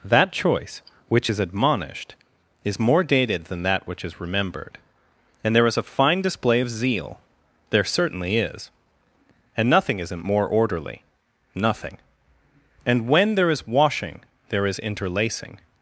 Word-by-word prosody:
That - - +5
choice - - -1 0.3
which 120 +1 +2
is 110 -2 -2
admonished 100 0 -1 0.5
is 100 -1 -4
more 125 +11 +4
dated 125 - +1
than 90 0 -8
that 95 0 0
which 90 +1 -8
is 85 -1 -11
remembered 90 +1 -4 0.7
and 110 +1 +1
there 115 0 +7
is 115 - 0
a - - +1
fine 150 +7 +2
display 125 -11 +1
of 125 -1 -1
zeal 115 - -3 0.5
there - - +4
certainly 90 +4 -1
is 115 - -3 0.9
and 110 +3 +2
nothing 190 - +4
isn't 85 -1 -8
more 100 +1 +1
orderly 105 -8 -1 0.5
nothing - - -2 0.9
and 120 -1 +1
when 200 +9 +5
there 180 -3 +4
is 150 -7 -2
washing 145 +4 +1 0.3
there 100 0 0
is 95 -2 -2
interlacing. 105 0 -4
110 Hz, 145 wpm, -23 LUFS, 95-125 Hz, 0.9 s, there